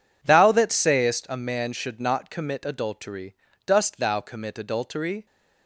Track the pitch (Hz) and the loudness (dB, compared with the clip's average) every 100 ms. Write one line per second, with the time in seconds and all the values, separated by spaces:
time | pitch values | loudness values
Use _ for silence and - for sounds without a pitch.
0 | _ _ - 160 208 220 220 - 165 139 | _ _ 4 6 8 6 2 0 2 2
1 | 120 117 - 131 123 123 120 120 127 113 | 2 -2 -8 -8 -6 -4 -6 -6 -10 -4
2 | 123 127 - - 147 139 143 131 113 104 | -2 -2 -4 -10 -8 -6 -8 -6 -6 -8
3 | - 98 95 _ _ _ - 196 - - | -12 -12 -12 _ _ _ 2 2 2 -2
4 | 117 104 - 113 110 107 107 113 127 151 | 0 0 -4 -10 -10 -10 -4 -4 -4 -6
5 | 165 202 - _ _ _ | -6 -8 -12 _ _ _